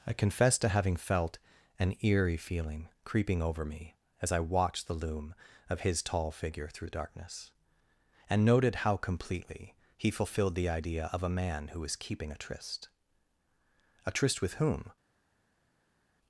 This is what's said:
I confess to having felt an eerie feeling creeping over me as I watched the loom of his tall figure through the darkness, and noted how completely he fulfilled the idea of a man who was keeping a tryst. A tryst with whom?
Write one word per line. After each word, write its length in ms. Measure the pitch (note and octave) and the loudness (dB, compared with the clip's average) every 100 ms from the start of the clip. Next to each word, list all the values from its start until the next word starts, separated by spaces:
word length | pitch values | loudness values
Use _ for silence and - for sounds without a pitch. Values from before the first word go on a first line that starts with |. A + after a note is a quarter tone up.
I 80 | - | -6
confess 440 | - G#2 - B2+ - | 0 0 4 4 4
to 100 | A#2 | 2
having 260 | G2+ F#2+ | 2 2
felt 420 | F2 - F#2+ E2 - _ _ _ - | 0 0 0 0 -6 _ _ _ 0
an 180 | F#2+ - | 0 2
eerie 360 | A2 G2 F2+ E2 | 4 4 4 0
feeling 520 | - F2 D#2+ D2+ E2+ _ | -4 -4 -4 -6 -12 _
creeping 380 | - A2+ G2+ F2+ | -2 0 2 2
over 240 | E2 D#2+ | 2 0
me 300 | D2+ D2+ D#2+ _ _ _ | -6 -6 -14 _ _ _
as 100 | F2 | 0
I 80 | F2 | 0
watched 480 | E2 F#2 F2 - - | 2 4 2 0 -6
the 60 | |
loom 400 | E2+ D#2+ D#2 D2+ - - - _ | -4 -4 -6 -8 -14 -20 -20 _
of 120 | F2 | -2
his 200 | G2 E2 | 0 0
tall 300 | - F2 D#2+ | -2 -2 -2
figure 380 | - D#2+ D#2 D2 | -4 -6 -6 -10
through 200 | - | -8
the 60 | E2 | -8
darkness, 640 | E2 D2 F2 E2+ - - _ _ _ _ _ _ _ - | -6 -8 -10 -14 -14 -16 _ _ _ _ _ _ _ 0
and 160 | G#2 | 4
noted 320 | A2 A#2+ B2+ - | 8 8 6 2
how 200 | A2 G2+ | 0 0
completely 800 | - F2 - F2+ - - F2+ _ _ _ | 0 -4 -4 -6 -6 -14 -14 _ _ _
he 140 | A2 | -2
fulfilled 440 | - G2+ - G2 | 0 -2 2 2
the 140 | F2+ F2 | 2 0
idea 420 | E2 E2 E2 D#2+ | 0 -2 -4 -2
of 100 | F2+ | -2
a 60 | F2+ | 0
man 400 | F2+ F#2 D2+ D2 | 0 0 -2 -6
who 120 | E2+ | -8
was 160 | D2+ - | -6 -8
keeping 360 | - A2 D#2 | -6 -6 -6
a 60 | C#2+ | -8
tryst. 520 | - - - - - _ _ _ _ _ _ _ _ _ _ _ - | -10 -10 -10 -12 -14 _ _ _ _ _ _ _ _ _ _ _ -6
A 40 | |
tryst 300 | - C3+ - | 0 0 2
with 140 | F#2+ | -4
whom? 360 | - D#3 D2 - - _ _ _ _ _ _ _ _ _ _ _ _ | 2 0 0 -6 -18 _ _ _ _ _ _ _ _ _ _ _ _